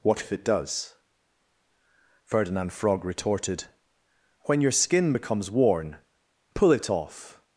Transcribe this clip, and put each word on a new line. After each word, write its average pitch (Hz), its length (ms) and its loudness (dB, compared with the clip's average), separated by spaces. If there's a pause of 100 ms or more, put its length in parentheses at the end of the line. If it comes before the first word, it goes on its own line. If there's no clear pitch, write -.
"What 107 200 2
if - 100 -10
it 101 120 -6
does?" - 520 -2 (1300)
Ferdinand 92 480 -2
Frog 95 320 0
retorted. 92 600 -4 (800)
"When 147 160 0
your 139 100 2
skin 175 420 2
becomes 104 400 -4
worn, 90 460 2 (560)
pull 185 180 4
it 117 200 2
off!" - 520 -6 (140)